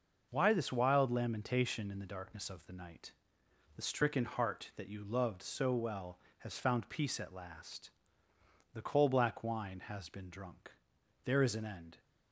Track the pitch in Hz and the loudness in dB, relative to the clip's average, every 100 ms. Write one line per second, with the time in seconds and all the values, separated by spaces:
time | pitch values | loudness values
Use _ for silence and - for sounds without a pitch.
0 | _ _ _ 127 190 214 - 123 127 143 | _ _ _ 4 4 4 2 4 6 6
1 | 131 120 120 110 - 127 123 - 101 98 | 6 2 2 -2 0 2 2 0 -4 -4
2 | 95 98 92 101 - 87 - 92 87 82 | -6 -8 -8 -8 -8 -10 -10 -10 -10 -12
3 | - _ _ _ _ _ _ - - - | -18 _ _ _ _ _ _ -6 -6 2
4 | 143 135 120 - 113 - - - 98 104 | 2 2 0 0 -2 -2 -12 -12 -8 -8
5 | 101 120 123 92 - - 131 123 113 101 | -2 0 0 -2 -10 -2 0 2 0 -4
6 | 90 - - _ 110 - 131 123 - - | -8 -12 -20 _ -10 0 2 2 0 -4
7 | 139 - 85 92 90 80 - - - _ | -2 -2 -6 -10 -12 -12 -14 -16 -16 _
8 | _ _ _ _ _ _ _ 113 - 143 | _ _ _ _ _ _ _ -10 0 4
9 | 143 131 120 - 113 113 98 95 - 104 | 6 6 4 0 -4 -2 -4 -8 -8 -8
10 | 90 98 92 92 92 87 - _ _ _ | -8 -12 -12 -12 -12 -14 -20 _ _ _
11 | _ _ - 135 131 113 107 92 85 - | _ _ 2 4 4 2 -4 -6 -12 -18
12 | _ _ _ | _ _ _